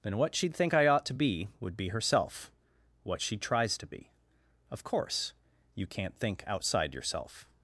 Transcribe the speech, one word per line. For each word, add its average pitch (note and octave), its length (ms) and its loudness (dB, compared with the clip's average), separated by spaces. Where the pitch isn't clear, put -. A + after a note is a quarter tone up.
Then G2+ 160 -2
what D3 160 2
she'd F3 220 0
think F3 180 2
I D3 140 8
ought D3 200 6
to C3 60 -4
be G#2 360 0
would F#2 160 -6
be F#2+ 120 -2
herself, G#2+ 640 0
what F2+ 180 -4
she - 160 -2
tries A#2 420 2
to - 80 -10
be. - 240 -14
Of - 140 -10
course. - 500 -2
You F#2+ 120 -4
can't F#2+ 300 -6
think G#2+ 300 -2
outside F2 480 0
yourself." - 560 -8